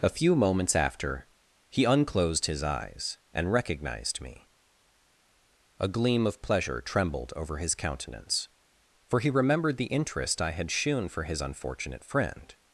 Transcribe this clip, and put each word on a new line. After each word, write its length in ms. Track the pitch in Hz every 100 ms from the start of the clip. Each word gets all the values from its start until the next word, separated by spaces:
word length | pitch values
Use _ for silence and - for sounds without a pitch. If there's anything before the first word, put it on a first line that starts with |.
A 60 | 87
few 260 | - 170
moments 400 | 165 98 95 90
after, 520 | 90 69 - 71 67 - _ _ _ _
he 160 | -
unclosed 640 | 120 139 143 98 85 80 -
his 160 | 73
eyes, 560 | 73 67 - - - - _
and 180 | - 87
recognized 680 | 120 - 76 73 57 - -
me. 260 | 64 60 _ _ _ _ _ _ _ _ _ _ _ _ _ _
A 120 | 98
gleam 360 | 113 123 120 110
of 160 | -
pleasure 380 | - 101 80 60
trembled 540 | - 104 90 69 60 -
over 220 | 76 76
his 180 | 85 -
countenance, 720 | 82 69 - 57 - - - _ _ _ _ _ _
for 120 | 120
he 100 | 143
remembered 460 | 135 131 156 160 131
the 100 | 123
interest 560 | 135 156 - 64 -
I 100 | 82
had 200 | 82 82
shewn 380 | - 147 139 90
for 140 | -
his 180 | 80 73
unfortunate 600 | 69 69 64 65 67 64
friend. 520 | - 139 85 - - - _